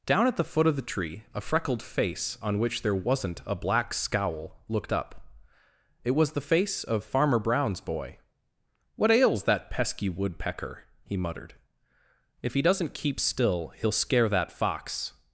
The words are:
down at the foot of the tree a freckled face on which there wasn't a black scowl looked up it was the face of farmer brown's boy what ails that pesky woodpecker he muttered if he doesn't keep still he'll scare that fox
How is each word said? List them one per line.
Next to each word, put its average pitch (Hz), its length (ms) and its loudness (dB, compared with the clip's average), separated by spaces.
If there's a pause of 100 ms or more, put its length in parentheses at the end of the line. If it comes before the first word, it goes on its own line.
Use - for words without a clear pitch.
down 175 200 4
at 254 100 2
the - 80 0
foot 160 240 2
of 151 80 4
the 135 60 -2
tree 90 420 -6 (100)
a 104 80 -4
freckled 139 420 0
face - 600 -2
on 104 160 0
which 117 240 0
there 104 140 2
wasn't 95 500 -2
a 98 80 -4
black 104 400 0
scowl 82 600 -4 (120)
looked 110 240 -2
up - 440 -4 (680)
it 123 80 0
was 151 200 4
the 139 100 -2
face 180 420 2
of 107 200 0
farmer 135 360 2
brown's 113 420 0
boy 73 360 -6 (800)
what 220 160 4
ails 220 320 4
that - 260 0
pesky - 380 -2
woodpecker 90 760 -4 (200)
he 101 140 -4
muttered 87 380 -4 (880)
if 123 120 -2
he 139 80 2
doesn't 175 320 2
keep - 260 -2
still 90 500 0
he'll - 220 -2
scare 117 380 2
that 92 220 0
fox - 640 -4 (200)